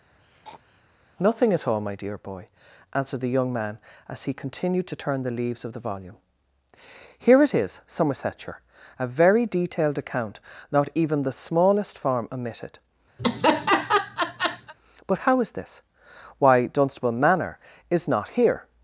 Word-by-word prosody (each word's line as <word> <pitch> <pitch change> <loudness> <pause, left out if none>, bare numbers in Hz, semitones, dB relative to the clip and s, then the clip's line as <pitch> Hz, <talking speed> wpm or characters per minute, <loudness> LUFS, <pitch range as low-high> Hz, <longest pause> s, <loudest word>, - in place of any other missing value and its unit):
nothing 220 +3 +3
at 170 - -1
all, 110 -2 0
my 100 -1 -6
dear 100 0 -9
boy," 95 -2 -13 0.5
answered 135 -2 -2
the 125 -1 -3
young 130 -1 0
man, 110 -1 -5 0.3
as 130 - 0
he 135 - -3
continued 180 +8 -3
to 150 - -6
turn 135 -3 -3
the 125 - -4
leaves 120 0 -5
of 115 - -8
the 120 - -13
volume. 95 +1 -9 1.0
"Here 255 +4 +7
it 290 - +3
is, - - -1
Somersetshire, - - -3 0.4
a 130 - -3
very 185 - +5
detailed 175 -6 -1
account, 125 -7 -6 0.3
not 145 -1 +2
even 155 -3 +1
the 135 -1 -3
smallest 190 - +2
farm 125 -4 -2
omitted. 120 -3 -9 2.3
But 190 -1 0
how 260 -1 +3
is 220 - -2
this? - - -8 0.6
Why, 130 -3 +6
Dunstable 135 -4 0
Manor 150 +8 +2 0.3
is 175 -1 +2
not - - -1
here!" 245 - +1
135 Hz, 140 wpm, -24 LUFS, 120-175 Hz, 2.3 s, Here